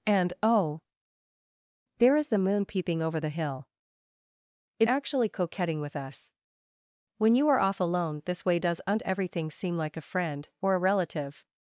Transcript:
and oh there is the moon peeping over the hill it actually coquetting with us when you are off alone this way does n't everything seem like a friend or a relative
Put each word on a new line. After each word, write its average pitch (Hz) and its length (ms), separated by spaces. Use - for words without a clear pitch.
and 185 360
oh 185 400
there 254 160
is 302 140
the 208 100
moon 196 260
peeping 170 360
over 160 180
the 151 100
hill 143 380
it 226 100
actually 254 420
coquetting 170 540
with 147 140
us 135 360
when 220 160
you 285 140
are 277 120
off 190 200
alone 170 440
this - 220
way 175 120
does 170 220
n't 214 120
everything 180 480
seem 175 260
like 156 220
a 151 100
friend 156 400
or 190 120
a 185 60
relative 175 640